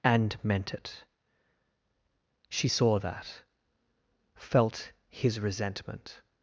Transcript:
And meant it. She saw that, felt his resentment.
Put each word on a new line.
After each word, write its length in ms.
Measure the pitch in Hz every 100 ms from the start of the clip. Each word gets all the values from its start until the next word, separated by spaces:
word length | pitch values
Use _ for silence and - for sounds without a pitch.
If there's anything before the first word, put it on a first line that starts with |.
And 320 | 131 117 107 -
meant 320 | 107 98 98
it. 320 | - - - - _ _ _ _ _ _ _ _ _ _ _ _ _ _
She 200 | - 127
saw 340 | - 117 104
that, 440 | 95 - - - _ _ _ _ _ _ _ _ _
felt 580 | _ - 127 113 - - _ _
his 300 | - 123 110
resentment. 840 | 104 98 101 95 - 110 - - _ _